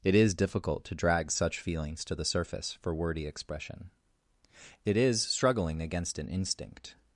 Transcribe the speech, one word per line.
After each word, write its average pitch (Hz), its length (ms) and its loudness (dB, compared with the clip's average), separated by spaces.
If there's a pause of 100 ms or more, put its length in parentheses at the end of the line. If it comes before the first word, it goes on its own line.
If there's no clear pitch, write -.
It 95 120 4
is 107 180 8
difficult 90 520 0
to - 100 -6
drag 85 360 2
such - 280 0
feelings 80 460 -4
to - 100 -4
the 78 100 -4
surface - 560 -2
for 87 120 -2
wordy 80 340 -2
expression. - 640 -10 (920)
It 104 140 2
is 120 240 4
struggling 90 600 0
against 87 360 -4
an 76 100 -6
instinct. - 680 -6 (200)